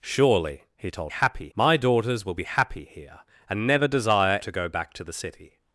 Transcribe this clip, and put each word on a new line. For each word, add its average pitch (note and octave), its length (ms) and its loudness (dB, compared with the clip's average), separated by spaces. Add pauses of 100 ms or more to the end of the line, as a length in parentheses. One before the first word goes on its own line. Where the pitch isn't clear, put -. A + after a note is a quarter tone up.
'Surely,' F2+ 600 2 (140)
he F#2 120 -8
told E2+ 220 -10
happy, - 460 -2
'my D3 220 4
daughters A#2+ 480 0
will F#2 100 -6
be E2 100 -6
happy - 420 -4
here - 340 -20 (300)
and G#2+ 180 -2
never C#3+ 200 4
desire G#2+ 520 2
to G2+ 120 -10
go F2 180 -4
back E2 240 -6
to F2 100 -14
the E2+ 100 -12
city. - 440 -14 (160)